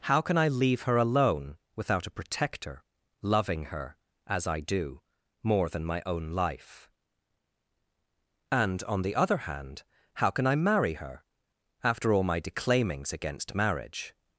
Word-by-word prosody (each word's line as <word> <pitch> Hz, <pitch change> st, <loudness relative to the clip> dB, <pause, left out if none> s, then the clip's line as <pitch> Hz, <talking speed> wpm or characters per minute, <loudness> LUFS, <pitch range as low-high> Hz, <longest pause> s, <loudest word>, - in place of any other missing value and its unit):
How 140 Hz, +3 st, +4 dB
can 175 Hz, +1 st, +1 dB
I 160 Hz, -1 st, +6 dB
leave 130 Hz, -3 st, +2 dB
her 120 Hz, -1 st, +3 dB
alone 115 Hz, -, +3 dB, 0.2 s
without -, -, -1 dB
a -, -, -11 dB
protector, -, -, -5 dB, 0.4 s
loving 100 Hz, -6 st, +1 dB
her, 75 Hz, -3 st, -9 dB, 0.3 s
as -, -, -2 dB
I 80 Hz, -1 st, -1 dB
do, 75 Hz, -3 st, -3 dB, 0.4 s
more 100 Hz, -6 st, +3 dB
than 80 Hz, 0 st, -5 dB
my 85 Hz, +1 st, -3 dB
own 85 Hz, -3 st, -4 dB
life? 85 Hz, -5 st, -4 dB, 1.6 s
And, 95 Hz, -1 st, +2 dB
on 100 Hz, -3 st, -2 dB
the 100 Hz, +2 st, -2 dB
other -, -, +4 dB
hand, 70 Hz, 0 st, -9 dB, 0.3 s
how -, -, +3 dB
can 130 Hz, -, 0 dB
I 135 Hz, -, +5 dB
marry 195 Hz, -, +3 dB
her, 65 Hz, -4 st, -12 dB, 0.6 s
after 115 Hz, -2 st, +3 dB
all 95 Hz, -2 st, +4 dB
my 85 Hz, -2 st, 0 dB
declaimings 100 Hz, -, 0 dB
against -, -, -6 dB
marriage?" -, -, -2 dB
95 Hz, 145 wpm, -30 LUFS, 80-125 Hz, 1.6 s, I